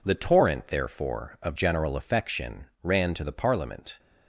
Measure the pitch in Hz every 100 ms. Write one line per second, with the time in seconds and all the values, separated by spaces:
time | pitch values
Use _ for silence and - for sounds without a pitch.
0 | 95 95 - 180 110 67 - 73 62 -
1 | 69 57 57 - 82 73 90 82 78 69
2 | - 117 - - 60 50 - _ 85 95
3 | 90 82 73 - 120 117 69 - - -
4 | _ _